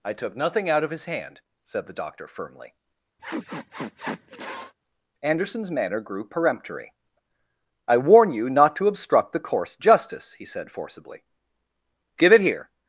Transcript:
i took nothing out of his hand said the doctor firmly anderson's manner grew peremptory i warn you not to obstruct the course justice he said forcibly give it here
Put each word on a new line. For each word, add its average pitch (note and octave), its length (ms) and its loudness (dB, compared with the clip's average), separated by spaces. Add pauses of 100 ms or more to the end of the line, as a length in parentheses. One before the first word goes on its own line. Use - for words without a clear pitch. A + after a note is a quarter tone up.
i G#2+ 100 -6
took G#2 220 -8
nothing E3+ 340 -2
out D3+ 140 2
of D3+ 80 -6
his D#3+ 140 -10
hand B2 360 -10 (220)
said - 240 -8
the F#2+ 60 -18
doctor D2+ 340 -10
firmly C2 480 -14 (2500)
anderson's F3+ 480 -4
manner A2 300 -4
grew G2+ 260 -10
peremptory A#2 680 -4 (960)
i A#2+ 80 6
warn F#3+ 360 8
you A#2 160 -2
not D3 280 4
to G3 120 0
obstruct D3 440 0
the E3 80 -4
course - 360 -6
justice - 580 2
he - 100 -18
said F2 260 -10
forcibly - 540 -14 (920)
give F3+ 160 6
it A3+ 80 10
here C#3+ 300 -2 (180)